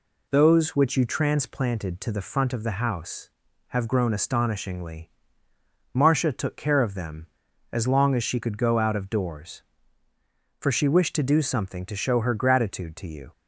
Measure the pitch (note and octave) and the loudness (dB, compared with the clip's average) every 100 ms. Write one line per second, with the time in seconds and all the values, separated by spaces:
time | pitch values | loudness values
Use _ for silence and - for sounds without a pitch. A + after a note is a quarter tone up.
0 | _ _ _ C#3+ D#3 E3 D#3 C#3+ C#3 - | _ _ _ 6 8 6 4 2 2 2
1 | B2 - D3 D3 - - B2+ A2+ G2 F2 | 0 0 0 0 -2 -4 -2 0 -4 -4
2 | - G#2 - C#3+ C3 A#2 A2 G2 A#2+ F2+ | -4 -4 -4 -2 0 -2 -4 -2 -4 -4
3 | D#2+ - - _ _ _ _ B2+ A#2 B2+ | -8 -14 -16 _ _ _ _ -4 0 2
4 | A#2+ G#2 - B2 A#2 G#2 - F2+ E2+ D#2+ | 2 0 0 0 0 -2 -4 -6 -6 -10
5 | D#2+ _ _ _ _ _ _ _ _ B2+ | -14 _ _ _ _ _ _ _ _ 2
6 | D3+ D#3 D#3+ - B2+ - D3+ C#3+ A2 F#2+ | 2 4 -2 -2 -6 -4 0 2 0 -2
7 | E2 D#2 D#2+ _ _ _ _ A#2 A#2 C3+ | -8 -10 -14 _ _ _ _ -4 0 2
8 | C#3 B2+ - B2 A#2 G2+ A#2 A#2 A2 G#2 | 4 2 0 -2 -4 0 0 2 2 -2
9 | F#2+ G#2+ F2+ D2+ D#2 - _ _ _ _ | -2 -2 -2 -6 -14 -20 _ _ _ _
10 | _ _ _ _ _ _ C#3+ - C#3+ E3 | _ _ _ _ _ _ -2 2 4 4
11 | F3 - C3 D3+ C#3 A#2+ F#2+ F2+ F2+ G2+ | 2 0 2 2 2 -2 -4 -6 -6 -4
12 | - B2 A#2 A2 B2+ C3 G#2+ - E2+ D#2+ | 0 0 0 0 2 2 2 -4 -10 -8
13 | F2 D#2 C2 _ | -10 -10 -14 _